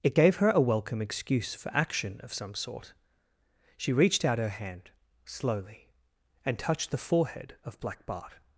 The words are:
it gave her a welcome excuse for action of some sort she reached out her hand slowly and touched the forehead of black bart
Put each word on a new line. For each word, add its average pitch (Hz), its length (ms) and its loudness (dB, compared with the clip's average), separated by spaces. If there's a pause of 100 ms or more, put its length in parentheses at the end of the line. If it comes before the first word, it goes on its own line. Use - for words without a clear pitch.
it 143 140 4
gave 175 220 8
her 208 140 4
a 190 100 6
welcome 113 400 2
excuse - 540 -2
for - 200 -10
action - 460 -2
of - 120 -14
some 101 220 -10
sort - 380 -10 (840)
she - 140 -2
reached 156 320 4
out 120 160 2
her 110 100 -2
hand 95 420 -10 (340)
slowly 104 680 -6 (540)
and 123 120 -2
touched - 340 -4
the - 140 -4
forehead - 600 0
of - 160 -12
black - 260 -8
bart 92 280 -8 (220)